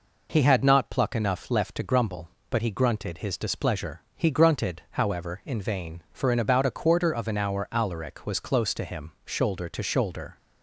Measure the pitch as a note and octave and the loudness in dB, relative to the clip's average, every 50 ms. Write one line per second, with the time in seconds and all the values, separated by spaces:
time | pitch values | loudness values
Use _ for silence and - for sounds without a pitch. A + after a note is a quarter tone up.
0 | _ _ _ _ _ - - D#3+ B2+ C#3+ C3+ A#2 A2+ C#3 C3+ C#3 - _ - - | _ _ _ _ _ 0 2 4 6 6 4 6 6 4 4 4 2 _ 0 0
1 | A2+ - - A#2 G#2+ G2+ F#2 - - - B2 A2 G2 - - - G#2 - B2+ B2+ | 0 0 0 0 0 0 -2 -2 -2 0 0 0 0 0 -4 -8 -2 2 2 2
2 | A#2+ F#2+ F2+ - - - _ _ _ _ - A#2 A2 A#2 F#2+ - B2+ A#2+ A2+ - | 2 0 -4 -8 -12 -16 _ _ _ _ -2 -2 -2 -2 0 2 2 2 2 0
3 | - G2 E2 - - G2+ - - - G2+ - - - C3 A2 - - D#2+ D2 - | -4 -8 -6 -4 -4 -6 -4 -4 -4 -6 -4 -2 0 0 0 0 -4 -6 -8 -10
4 | _ _ _ - - D#3+ C3 - D#3+ E3 D#3 - A#2+ F#2+ F2 - - _ - - | _ _ _ 0 0 0 6 6 6 6 6 2 -2 -4 -4 -6 -14 _ -2 -2
5 | A#2 G#2 F#2+ F2 E2+ E2+ F2 - _ D#3+ C3 G#2+ F#2 A2 G#2 F#2+ E2+ E2 E2 F2 | 0 0 0 -2 -4 -6 -8 -8 _ -6 -6 -4 -2 -4 -4 -4 -6 -8 -10 -12
6 | _ _ _ - - B2+ A#2+ A#2+ A2 A2 B2 B2+ C3+ C3 - - - D#3+ E3+ E3+ | _ _ _ -2 0 0 2 2 2 2 2 2 2 0 -2 0 2 2 2 4
7 | F3 E3 - - G2 A2+ G#2+ G#2 G2+ G2+ G2 G2 G2+ - - A#2+ A2+ G2 F2 E2 | 2 0 -2 -2 -4 -2 -2 -2 -2 -2 -2 -2 -4 -2 -2 -2 0 0 -2 -6
8 | D#2 D2+ _ - - A2 F#2+ - - - C3+ B2 A2+ - - - G2 - - D#2+ | -8 -10 _ -8 -6 -6 -6 -6 -4 0 0 0 0 0 -4 -6 -6 -6 -6 -8
9 | D2 D#2 _ _ _ - - - C#3 G#2+ G2 E2+ F2+ E2 - - G#2 - - C#3+ | -8 -10 _ _ _ -10 -2 -2 0 0 0 -4 -6 -6 -6 -6 -6 -2 0 0
10 | A2+ F#2+ F2 - D#2+ - - _ _ _ _ _ | 0 0 -4 -8 -10 -10 -12 _ _ _ _ _